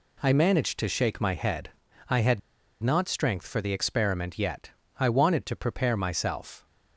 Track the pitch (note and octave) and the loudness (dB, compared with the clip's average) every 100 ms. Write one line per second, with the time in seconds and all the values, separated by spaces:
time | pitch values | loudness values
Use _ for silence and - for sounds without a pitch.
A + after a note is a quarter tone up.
0 | _ - C#3 C#3 F3 F3+ G#2+ - G2+ - | _ -2 2 4 6 4 0 -4 -4 0
1 | A#2+ - G2+ E2+ A2 D#2 - _ _ - | -2 0 -2 0 -2 -4 -8 _ _ -20
2 | - B2 A2+ A2+ _ _ _ _ A#2 D#3 | -2 2 2 0 _ _ _ _ 0 0
3 | F3+ - C3+ F#2+ - A2+ G2 G2 - A#2 | -2 -2 0 0 -4 -4 -2 -2 -2 0
4 | G#2 F2+ F2 F#2+ F#2+ - - _ _ - | 0 0 -4 -2 -4 -4 -14 _ _ -2
5 | B2+ A#2+ E3 D#3+ - - B2 - B2+ G#2+ | 0 4 2 2 -4 -4 -4 -2 -2 0
6 | F#2 F2 G2+ D2+ - - _ _ _ | -2 -2 -4 -6 -12 -20 _ _ _